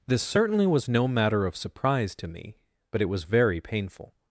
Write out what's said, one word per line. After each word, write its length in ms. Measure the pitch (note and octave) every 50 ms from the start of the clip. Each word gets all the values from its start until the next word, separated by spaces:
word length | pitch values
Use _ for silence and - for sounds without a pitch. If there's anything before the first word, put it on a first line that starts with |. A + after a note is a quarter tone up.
| _
This 160 | - B2+ A2+ -
certainly 440 | - - G#3 A3+ A3 G#3+ G#3 G3+
was 220 | F#3 E3 C#3 - -
no 180 | A#2+ A#2 B2
matter 380 | C3 B2+ A#2 G#2+ G#2+ G#2+ G#2 G2
of 100 | F#2 -
surprise 600 | - - - _ - - C3+ C#3 C3 A2 F#2+ -
to 120 | - -
me, 300 | E2+ D#2+ E2+ E2+ - A2 _ _ _ _ _ _ _
but 120 | - A2
it 80 | G#2 F2+
was 140 | G2 F#2 D#2
very 380 | E2 G#2+ A#2+ B2 A2 F2 E2
painful. 520 | - - A2+ G#2+ G2 F#2 - - - - _ _ _ _